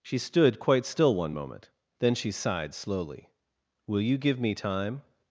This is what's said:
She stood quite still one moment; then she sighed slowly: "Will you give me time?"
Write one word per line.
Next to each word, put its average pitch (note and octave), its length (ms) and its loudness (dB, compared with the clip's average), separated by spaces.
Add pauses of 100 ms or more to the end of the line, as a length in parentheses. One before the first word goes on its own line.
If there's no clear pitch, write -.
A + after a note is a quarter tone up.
She - 140 -6
stood C3+ 420 4
quite C3 260 2
still C#3+ 300 2
one D#2+ 200 -2
moment; C#2 360 -10 (300)
then A#2+ 160 2
she A2+ 160 -4
sighed E2+ 440 -4
slowly: E2+ 560 -8 (560)
"Will G#2 140 0
you B2 180 0
give C3+ 200 0
me A2+ 160 0
time?" G2+ 480 -6 (280)